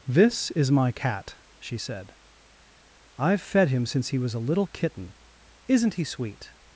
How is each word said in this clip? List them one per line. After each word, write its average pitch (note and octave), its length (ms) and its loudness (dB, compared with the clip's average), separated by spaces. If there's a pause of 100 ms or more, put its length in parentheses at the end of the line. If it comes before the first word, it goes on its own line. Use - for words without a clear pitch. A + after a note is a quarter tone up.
'This F3+ 440 4
is C3+ 200 2
my C3 200 4
cat,' G#2 440 -6 (240)
she - 180 -10
said. G2 360 -10 (1040)
'I've F3 240 2
fed F#3+ 280 2
him B2 160 2
since B2+ 240 -2
he C#3 80 -2
was B2 160 -2
a A#2 60 -4
little E3+ 280 0
kitten; F#2 460 -6 (540)
isn't A#3 280 2
he E3+ 80 -2
sweet?' - 500 -8 (220)